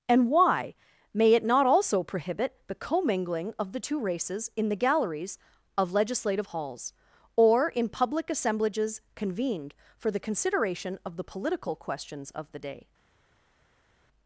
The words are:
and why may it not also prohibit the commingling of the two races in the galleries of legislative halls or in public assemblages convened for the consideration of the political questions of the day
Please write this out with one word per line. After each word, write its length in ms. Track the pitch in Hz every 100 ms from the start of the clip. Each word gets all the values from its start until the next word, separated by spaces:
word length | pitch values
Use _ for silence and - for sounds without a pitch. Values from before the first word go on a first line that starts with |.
| -
and 220 | 240 240
why 460 | 311 359 151 120 - _ _ _
may 200 | 208 226
it 100 | 226
not 220 | 220 254
also 380 | 262 330 403 196
prohibit 520 | 170 190 180 160 254 _ -
the 80 |
commingling 760 | - - 330 320 185 175 165 185 -
of 120 | 190
the 80 | 233
two 220 | - 302
races 500 | 208 170 - 196 226 -
in 120 | 214
the 80 | 202
galleries 640 | 247 311 208 151 196 - _ _ _ -
of 160 | 185
legislative 560 | 190 214 247 214 196 202
halls 440 | 165 143 123 - _ _ _ _ -
or 320 | 226 233 320
in 200 | 247 233
public 420 | - 240 302 320
assemblages 680 | 320 233 214 220 208 220 214 _
convened 600 | - 196 175 269 180 143 - _ _
for 120 | 226
the 100 | 196
consideration 760 | - 208 370 370 214 175 190 185 190
of 100 | 170
the 80 |
political 520 | 170 190 247 349 180 160
questions 540 | - 139 - 147 139
of 180 | - 151
the 60 | 147
day 300 | 139 135 - _ _ _ _ _ _ _ _ _ _ _ _ _